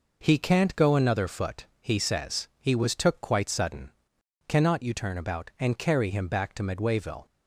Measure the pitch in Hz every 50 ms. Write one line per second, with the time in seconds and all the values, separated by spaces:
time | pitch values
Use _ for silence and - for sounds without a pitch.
0 | _ _ _ _ - - 156 143 - - 185 180 196 185 - - 156 147 147 143
1 | 131 123 113 104 98 87 - - 98 82 - - - _ _ _ _ - 113 98
2 | - - 107 80 69 - - - - _ _ _ _ 135 131 117 117 117 - -
3 | - 180 - _ - - 117 104 101 - - - 95 82 - 69 67 - _ _
4 | _ _ _ _ _ _ _ _ _ - - 151 156 170 170 - - 120 120 -
5 | - 98 90 90 80 - 87 82 82 - _ _ 131 120 120 - - 170 160 135
6 | 113 95 98 104 95 85 - 98 95 - _ - 101 95 95 92 104 117 113 107
7 | - 82 71 71 - _ _ _ _